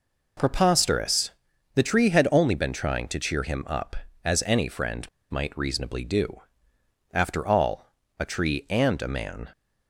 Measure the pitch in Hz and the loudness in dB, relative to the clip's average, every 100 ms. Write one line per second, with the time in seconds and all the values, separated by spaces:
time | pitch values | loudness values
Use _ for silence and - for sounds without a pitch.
0 | _ _ _ - 135 - 185 175 - 67 | _ _ _ -2 0 4 4 4 2 0
1 | 53 - - _ _ _ _ - 135 220 | 0 -2 -2 _ _ _ _ 0 2 4
2 | 233 170 139 147 151 76 71 64 76 62 | 4 4 6 4 4 0 -2 -2 -2 -2
3 | 62 73 - 73 69 69 - 71 - - | -4 -6 -2 -2 -2 -4 -4 -6 -4 -8
4 | - - 82 87 - 117 69 - 64 58 | -10 -8 -2 -2 2 0 0 -4 -6 -6
5 | - _ _ 69 71 - 69 64 62 62 | -12 _ _ -4 -4 -4 -4 -4 -6 -6
6 | 62 101 - - _ _ _ _ _ _ | -2 0 0 -6 _ _ _ _ _ _
7 | _ 90 87 80 73 104 64 - _ _ | _ -2 -2 -2 2 2 2 -2 _ _
8 | _ - 80 - 82 71 - 107 135 95 | _ -10 -8 -2 0 0 -2 0 0 0
9 | 64 65 53 90 - _ _ _ | -4 -6 -8 -10 -14 _ _ _